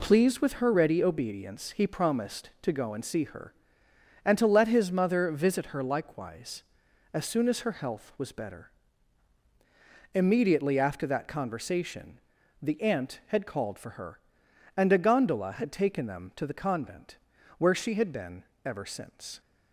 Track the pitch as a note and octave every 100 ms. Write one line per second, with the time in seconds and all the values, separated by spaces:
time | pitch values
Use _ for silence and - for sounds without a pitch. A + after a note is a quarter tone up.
0 | - G#3+ B3 B3 C#4+ - A#3+ F#3+ D#3 E3
1 | F3+ D#3 A2+ G2+ G2 G2+ - - G3+ -
2 | E3+ C3 G2+ - - _ - C#3+ A#2 G#2+
3 | - F3 C#3+ - - _ _ _ _ _
4 | _ _ - G#3 A3 G#3 A3 A#3+ F#3 F#3
5 | F#3 F3+ F3+ D3 F3+ F3+ - C#3+ C3 C#3+
6 | - - F#2 D#2+ A#2+ - _ _ _ _
7 | _ D#3+ - A3+ A#3+ A#3 A#3+ F3+ C#3 G#2+
8 | - - C3 - G#2+ F2 - _ _ _
9 | _ _ _ _ _ _ _ _ - -
10 | - F#3+ F#3 A#3 G#3 D3+ C#3+ C3+ C#3 -
11 | D3 C3 - D3+ B2+ A2+ - F3+ E3+ -
12 | - - _ _ _ _ C#3+ D#3 A3 D#3+
13 | C3 - _ G#3+ G3+ D3+ G#2+ G2 A#2 -
14 | F2 - _ _ _ _ - - F#3+ F#3+
15 | G3 B3+ A#3 A#2+ F#2+ G2 C#3+ - G3 F#3
16 | A#2 F2+ F#2 - D3 - G3 F3 A#2 -
17 | - - _ _ - - F3 F3+ - G#3+
18 | G#3 A#2+ F2+ F2+ - _ C3+ G2+ G2 -
19 | - _ - - _ _ _